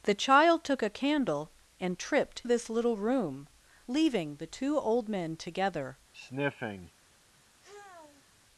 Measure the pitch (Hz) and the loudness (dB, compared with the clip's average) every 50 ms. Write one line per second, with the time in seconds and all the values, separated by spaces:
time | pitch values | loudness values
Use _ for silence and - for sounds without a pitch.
0 | - - 202 - - - 269 277 311 339 339 320 - - 277 254 233 208 - - | 0 0 -2 0 4 6 8 8 8 8 6 4 2 -2 0 0 0 -4 -2 -2
1 | 254 285 302 294 247 180 151 143 156 - - - - _ _ _ 190 180 180 - | -2 0 2 2 0 0 -2 -2 -4 -8 -14 -20 -20 _ _ _ -4 -4 -4 -4
2 | - - 302 269 185 - - - - 240 240 233 - - 220 233 233 240 233 196 | -4 0 2 2 2 0 -6 -12 0 0 0 0 0 -2 -2 0 0 0 0 0
3 | 202 226 262 269 202 151 131 139 143 - - - _ _ - - - - 247 302 | 0 0 0 0 0 -2 -6 -10 -14 -18 -20 -20 _ _ -20 -20 -10 -4 0 2
4 | 320 311 240 196 160 147 147 147 160 160 - - 262 277 302 277 - 220 226 247 | 2 2 2 0 -2 -4 -8 -10 -12 -12 -8 -4 -2 0 0 0 2 2 0 0
5 | 220 214 214 190 170 160 160 - - 180 165 185 190 196 170 160 135 131 131 _ | 0 -2 -4 -4 -4 -4 -6 -8 -10 -10 -4 -2 -2 -2 -2 -4 -8 -8 -10 _
6 | _ _ _ - - - 127 135 143 143 - - 127 110 101 95 87 80 _ _ | _ _ _ -20 -16 -10 -4 -2 -2 -2 -2 -4 -8 -8 -8 -10 -14 -18 _ _
7 | _ _ _ _ _ _ _ _ _ _ _ _ _ 381 403 415 403 392 359 339 | _ _ _ _ _ _ _ _ _ _ _ _ _ -20 -20 -18 -18 -20 -20 -20
8 | 311 294 285 277 _ _ _ _ _ _ _ | -20 -20 -20 -20 _ _ _ _ _ _ _